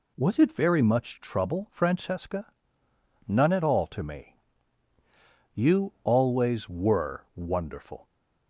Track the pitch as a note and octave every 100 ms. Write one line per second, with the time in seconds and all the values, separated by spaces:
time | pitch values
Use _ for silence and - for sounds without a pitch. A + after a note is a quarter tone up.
0 | _ - C#3+ A3+ D4+ - E3 E3+ A2+ A#2
1 | - - - G2+ F#2 F3+ G#3 - F3 F3+
2 | - F#3 - G3 - _ _ _ _ _
3 | _ _ - G#2 D#3 F#3+ D#3 A2+ E2 -
4 | D2+ C#2+ - _ _ _ _ _ _ _
5 | _ _ _ _ _ - B2+ F#3+ G3 _
6 | G#2+ B2 C3 B2 A#2+ A#2 - F2 G2+ G2
7 | D2 C2 _ - E2+ F2+ D#2 C#2+ - -
8 | _ _ _ _